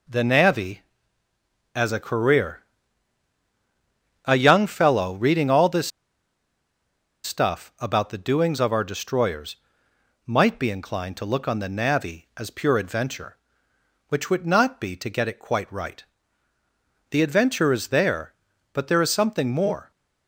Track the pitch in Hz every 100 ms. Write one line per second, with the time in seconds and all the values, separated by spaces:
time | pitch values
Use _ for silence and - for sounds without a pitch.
0 | _ 120 120 131 190 127 92 104 _ _
1 | _ _ _ _ _ _ _ 123 117 110
2 | - 117 120 143 87 - _ _ _ _
3 | _ _ _ _ _ _ _ _ _ _
4 | _ _ - 131 135 180 208 - 160 117
5 | 92 95 127 165 139 139 175 170 - _
6 | _ _ _ _ _ _ _ _ _ _
7 | _ _ - - 113 85 - _ 110 107
8 | 104 104 95 143 170 135 120 110 98 98
9 | - 127 110 76 76 - _ _ _ _
10 | _ _ - 120 214 226 120 98 - 101
11 | 92 92 101 131 139 110 98 98 120 143
12 | 92 82 _ - - - 147 120 98 113
13 | 131 - 78 _ _ _ _ _ _ _
14 | _ 147 - 185 170 190 262 262 98 90
15 | 120 113 113 - - 110 98 98 85 -
16 | _ _ _ _ _ _ _ _ _ _
17 | _ 143 156 175 254 - 156 123 - 135
18 | 185 87 78 _ _ _ _ - 139 170
19 | 160 - 214 214 127 135 196 190 - _
20 | _ _